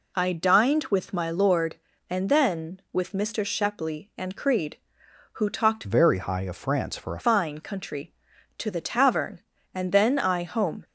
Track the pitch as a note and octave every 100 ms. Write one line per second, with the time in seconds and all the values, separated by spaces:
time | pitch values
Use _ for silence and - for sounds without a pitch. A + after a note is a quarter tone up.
0 | _ - F#3 E3+ F3+ F#3+ B3 D4+ - F#3+
1 | - F#3 E3 E3+ G3 F3 E3 - _ _
2 | _ F#3 G3 D4+ B3+ E3 D#3+ F#3 _ F#3
3 | F3+ F#3+ G#3+ G#3+ G3 - G#3 G#3 D#3+ D#3
4 | F#3 - F#3 - C#4 A#3 D3+ - _ _
5 | _ - _ - G#3 - A3 A3 G2+ A2+
6 | D#3+ F#2+ F#2 F#2 F#2+ E2+ - C#3 G#2+ -
7 | - E2+ A#3+ A3 E3 D3+ - G3 - C#3+
8 | - _ _ _ _ - A3+ E3 - A#3
9 | C4 F#3 C#3+ F3 _ _ _ F#3 F#3 G3
10 | A3 C#4 F#3 F3+ E3+ A#3+ F#3 D#3 -